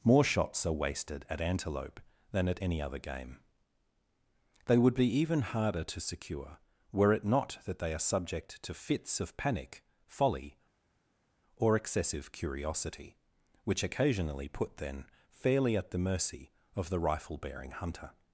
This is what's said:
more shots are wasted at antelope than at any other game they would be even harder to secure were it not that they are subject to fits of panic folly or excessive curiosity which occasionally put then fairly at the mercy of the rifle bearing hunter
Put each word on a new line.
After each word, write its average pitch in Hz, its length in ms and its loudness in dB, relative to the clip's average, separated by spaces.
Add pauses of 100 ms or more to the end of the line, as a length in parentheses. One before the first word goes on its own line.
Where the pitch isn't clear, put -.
more 131 200 8
shots - 420 0
are 85 80 2
wasted 71 560 -4
at 80 120 -4
antelope 80 580 -2 (320)
than 92 160 2
at 90 140 0
any 85 200 0
other 69 180 -6
game 65 400 -10 (1300)
they 123 120 6
would 120 160 8
be 123 240 2
even 156 240 2
harder 107 420 0
to - 160 -8
secure 71 580 -8 (360)
were 101 180 6
it 104 140 2
not 123 400 0
that 90 140 -6
they 82 140 -2
are 80 120 -4
subject - 580 -4
to 85 100 -10
fits - 460 -4
of - 160 -6
panic - 480 -4 (240)
folly 73 500 -2 (960)
or 110 220 6
excessive - 560 -2
curiosity 76 840 -4 (460)
which 98 220 0
occasionally 85 640 0
put - 280 -4
then 69 300 -8 (240)
fairly 131 460 2
at 92 140 -2
the 92 80 -2
mercy 90 520 -2 (240)
of 87 140 -4
the 92 100 0
rifle 78 380 0
bearing 67 340 -10
hunter - 440 -8 (200)